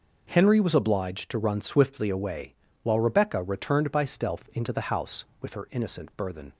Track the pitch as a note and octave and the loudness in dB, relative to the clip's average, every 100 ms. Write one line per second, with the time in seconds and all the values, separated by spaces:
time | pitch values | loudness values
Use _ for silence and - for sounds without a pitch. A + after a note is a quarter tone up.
0 | _ _ _ F3 G3+ G#3+ F3+ D3 G#2+ G2+ | _ _ _ 4 6 4 4 2 4 0
1 | F#2 F#2+ - A#2 G#2+ G#2 - D3 C3+ - | 0 -6 -6 -2 0 -2 2 4 2 2
2 | G#2+ F#2+ G2 D#2 C#2+ _ _ _ A#2 A2+ | -2 -2 -4 -6 -10 _ _ _ 0 2
3 | A#2 G3 G#3 G2 F#2 G2 - C#3+ D3+ D3 | 4 2 2 -2 -4 -6 0 0 2 -2
4 | D3 - G#2+ E2+ - - A#2 A2+ - F2+ | -2 -2 -4 -4 -8 -6 -4 -4 -4 -4
5 | D2 - - _ - G#2 - B2+ G#2+ - | -4 -8 -8 _ -12 -10 -8 -6 -4 -6
6 | D2+ - F#2+ E2 C#2+ | -10 -8 -8 -8 -14